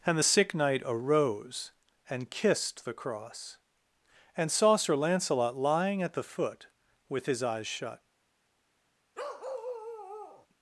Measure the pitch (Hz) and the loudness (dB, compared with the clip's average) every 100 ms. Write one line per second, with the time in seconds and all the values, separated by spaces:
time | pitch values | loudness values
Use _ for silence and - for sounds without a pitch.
0 | - 165 151 - 196 165 143 135 135 117 | 2 2 4 4 4 2 2 2 0 -4
1 | 127 151 139 104 120 - - _ _ _ | 4 4 4 0 -8 -12 -14 _ _ _
2 | - 127 127 - 208 170 - - - 113 | -8 -8 -6 0 2 2 -2 -8 -10 -8
3 | 139 107 113 - - - _ _ _ _ | -8 -8 -10 -16 -16 -18 _ _ _ _
4 | _ _ _ - 160 - 214 214 - 143 | _ _ _ -4 -2 4 6 6 4 2
5 | 156 185 - 135 120 131 135 160 190 196 | 4 2 2 2 2 2 2 2 2 0
6 | 175 - - - 127 - - _ _ _ | -2 -4 -6 -4 -4 -4 -20 _ _ _
7 | _ 135 151 120 123 113 107 - 120 113 | _ -4 -2 -2 -2 -4 -6 -8 -8 -12
8 | _ _ _ _ _ _ _ _ _ _ | _ _ _ _ _ _ _ _ _ _
9 | _ - 554 440 523 508 480 466 440 453 | _ -14 -12 -10 -8 -8 -8 -10 -12 -14
10 | 381 427 370 - _ _ | -14 -14 -16 -18 _ _